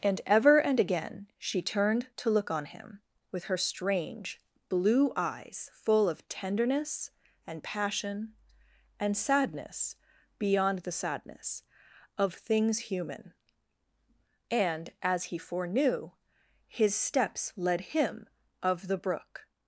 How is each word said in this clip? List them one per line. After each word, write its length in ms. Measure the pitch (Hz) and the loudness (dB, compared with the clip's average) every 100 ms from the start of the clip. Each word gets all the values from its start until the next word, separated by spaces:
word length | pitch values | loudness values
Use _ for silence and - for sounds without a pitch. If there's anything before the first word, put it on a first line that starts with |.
And 180 | 208 190 | 0 0
ever 340 | - 214 277 294 | 4 6 8 8
and 200 | 285 254 | 6 2
again 480 | 185 170 - - 202 _ | 2 0 -2 -12 -16 _
she 240 | - 190 | -4 -4
turned 460 | - 208 208 226 262 - | -2 0 2 2 -2 -4
to 120 | 233 | 2
look 200 | 214 202 | 2 0
on 160 | 160 | -4
him 360 | 147 - - 202 _ _ _ | -6 -14 -16 -18 _ _ _
with 140 | 180 | -8
her 120 | - 180 | -4 -2
strange 800 | - - 190 190 151 - - - _ _ _ | -2 -2 -2 -2 -2 -8 -12 -14 _ _ _
blue 460 | 180 190 247 277 | 2 4 4 4
eyes 540 | - 170 123 - - - | 2 -4 -6 -8 -8 -8
full 360 | - - 220 202 | -6 2 4 4
of 180 | 165 _ | 0 _
tenderness 840 | - 190 202 240 277 302 - - _ _ _ | -8 -4 0 0 0 -2 -4 -6 _ _ _
and 200 | - 165 | -12 -10
passion 720 | - 208 208 - 202 202 220 - _ _ _ _ _ _ | -8 -2 -2 -2 -4 -6 -8 -12 _ _ _ _ _ _
and 160 | 208 202 | 0 0
sadness 800 | - 277 262 151 - - - - _ _ _ _ | 2 2 2 -4 -10 -6 -6 -8 _ _ _ _
beyond 400 | 202 196 190 196 | 2 4 2 0
the 140 | - | -4
sadness 680 | - 170 143 - - - - _ _ - - - - | -4 -4 -6 -10 -8 -6 -6 _ _ -20 -20 -14 -2
of 180 | 196 | -2
things 460 | - - 220 220 214 | -2 -2 2 2 0
human 520 | - 185 156 - 165 _ _ _ _ _ _ _ _ _ _ _ _ | -4 -4 -4 -10 -14 _ _ _ _ _ _ _ _ _ _ _ _
and 420 | 220 185 160 165 _ | 0 0 -2 -10 _
as 220 | 185 180 | -2 0
he 140 | - 170 | -2 -6
foreknew 720 | - 180 175 208 294 175 165 _ _ _ _ _ _ | -6 -4 -2 2 2 0 -6 _ _ _ _ _ _
his 280 | - 214 | 0 2
steps 580 | - - 269 214 - - - | 2 2 0 0 -2 -4 -2
led 240 | 180 175 196 | 0 0 0
him 340 | 311 214 - - _ _ _ | 0 0 -2 -18 _ _ _
of 240 | 185 180 180 | -2 -2 -2
the 100 | 190 | -2
brook. 520 | 190 165 - - - _ | -2 -4 -6 -20 -20 _